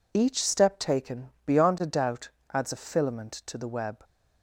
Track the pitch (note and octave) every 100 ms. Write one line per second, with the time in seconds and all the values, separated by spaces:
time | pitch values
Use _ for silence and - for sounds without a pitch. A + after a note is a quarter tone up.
0 | _ G#3 B3 - - - G3 G3 - C3+
1 | C3 B2 C3 _ - C#3+ E3+ F#3 E3 D3+
2 | B2 A#2+ - _ _ C3+ B2+ B2+ - E3
3 | C#3 A#2 A2 - - A#2+ A#2+ A#2+ A2 G#2+
4 | - _ _ _